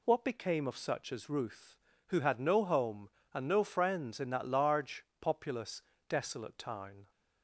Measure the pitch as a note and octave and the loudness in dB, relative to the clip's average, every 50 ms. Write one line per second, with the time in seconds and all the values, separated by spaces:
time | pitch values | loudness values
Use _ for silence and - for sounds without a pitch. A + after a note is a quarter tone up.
0 | _ - A#3 A#3+ _ C4+ A#3+ - - F#3 E3+ D#3 C#3+ C3 A#2 - - - B2+ - | _ 4 4 4 _ -2 -4 -2 -2 0 0 2 0 -2 -4 -4 -4 -4 -4 -4
1 | - - C#3 A2 - - D3 D3 B2 G#2 - - - - - _ _ _ _ _ | -4 -8 -8 -8 -6 -2 0 0 0 -2 -6 -14 -20 -20 -20 _ _ _ _ _
2 | _ _ F#3 E3 C3 D3 B2 A2 C3 D3+ F#3+ A3 G#3+ F3+ E3+ C#3 B2 A2+ G#2 G2+ | _ _ -2 2 2 2 2 2 2 4 4 4 4 4 2 2 2 0 -4 -8
3 | G2+ G2+ _ _ _ _ - C#3+ C3 C#3+ F#3 G#3+ G3+ - - F#3 F3+ F#3 G3 F3 | -14 -18 _ _ _ _ -6 -4 -2 2 2 2 2 2 2 2 2 2 2 -2
4 | D3 A#2 G#2+ - C#3 B2 B2+ B2+ - B2+ B2+ C3+ C#3+ D3 D3+ D3+ C#3 - - - | -4 -6 -6 -6 -4 -2 -2 -2 0 2 2 4 4 4 4 2 0 -4 -10 -14
5 | - _ _ _ - D#3+ D#3 _ - D#3 C3 A#2 A2 - - - _ _ _ _ | -14 _ _ _ -2 -2 -2 _ -4 -6 -4 -4 -6 -8 -12 -14 _ _ _ _
6 | _ _ - C#3+ - - - B2+ A2 - - - - B2 A2+ G2+ G2 G2 G2+ G2+ | _ _ -2 -2 -2 -4 -8 -8 -10 -10 -12 -10 -8 -8 -8 -8 -8 -12 -14 -18
7 | G2+ _ _ _ _ _ _ _ | -20 _ _ _ _ _ _ _